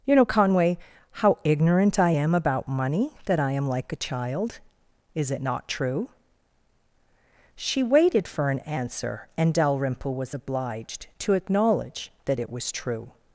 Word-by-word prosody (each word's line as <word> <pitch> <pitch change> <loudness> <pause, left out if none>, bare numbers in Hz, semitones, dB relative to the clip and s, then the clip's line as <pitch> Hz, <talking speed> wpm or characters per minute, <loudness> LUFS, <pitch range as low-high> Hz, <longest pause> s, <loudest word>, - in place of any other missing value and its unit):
You 280 +1 +5
know, 260 -2 +9
Conway, 190 -5 +4 0.3
how 205 -3 +3
ignorant 175 +6 +4
I 175 -2 +6
am 155 +1 +2
about 150 -7 0
money; 140 - -1
that 185 -5 +1
I 135 -2 +1
am 140 0 -1
like 130 -1 -4
a - - -4
child. 130 - -4 0.5
Is 150 -4 -2
it 135 - -3
not 135 - -4
true?" 140 - -2 1.5
She 270 - -1
waited 280 - +5
for 145 -3 -1
an 135 -1 -2
answer 130 -5 -6
and 165 0 +3
Dalrymple 140 -4 0
was 130 +1 -6
obliged 130 -4 -6
to 205 - +1
acknowledge 200 +3 0
that 135 -2 0
it 120 - -5
was 120 0 -4
true. 120 0 -6
150 Hz, 155 wpm, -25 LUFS, 130-195 Hz, 1.5 s, know